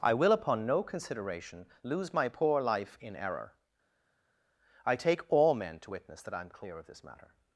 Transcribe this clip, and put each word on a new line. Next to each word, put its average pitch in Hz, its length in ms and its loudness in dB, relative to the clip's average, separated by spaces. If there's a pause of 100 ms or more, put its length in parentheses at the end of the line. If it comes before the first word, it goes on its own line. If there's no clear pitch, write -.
I 117 120 6
will, 165 160 6
upon 139 340 2
no 143 160 2
consideration, 98 840 -8 (160)
lose 165 300 -4
my 139 160 2
poor 147 340 2
life 110 400 -2
in 107 160 -12
error. 82 380 -6 (1300)
I 127 120 2
take 165 240 0 (100)
all 151 240 6
men 87 260 -6
to - 120 -14
witness 85 320 -12
that - 120 -10
I 90 60 -6
am 87 100 -12
clear 87 300 -12
of 78 80 -18
this - 160 -20
matter. - 300 -20 (220)